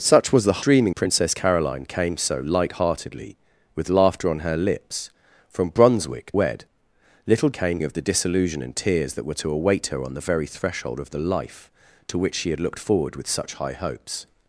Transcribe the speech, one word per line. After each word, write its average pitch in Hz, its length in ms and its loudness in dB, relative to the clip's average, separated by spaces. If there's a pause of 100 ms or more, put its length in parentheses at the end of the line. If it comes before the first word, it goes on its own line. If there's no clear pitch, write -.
Such - 320 6
was 120 120 6
the 98 160 2
dreaming 127 360 4
Princess 92 380 0
Caroline 76 540 0
came 87 320 -2
so - 220 -4
light 85 340 0
heartedly, - 640 -4 (380)
with 80 160 -4
laughter 95 400 4
on 78 80 -4
her 80 180 -2
lips, - 540 -4 (360)
from 87 220 -2
Brunswick 95 640 4
wed, 85 340 0 (640)
little 113 240 4
came 87 340 -2
of 71 120 -4
the 82 80 -4
disillusion 90 580 0
and 64 160 -8
tears 80 380 0
that 60 100 -8
were 73 160 -6
to 78 100 -4
await 87 360 0
her 65 180 -6
on 65 80 -10
the 73 160 -8
very 80 160 0
threshold 67 540 -6
of 71 100 -10
the 73 160 -6
life 85 460 -6 (380)
to 90 100 -4
which 90 160 -2
she - 160 -4
had 76 100 -4
looked 82 180 -4
forward 76 380 0
with 67 100 -10
such - 280 -6
high 67 180 -6
hopes. - 540 -10 (220)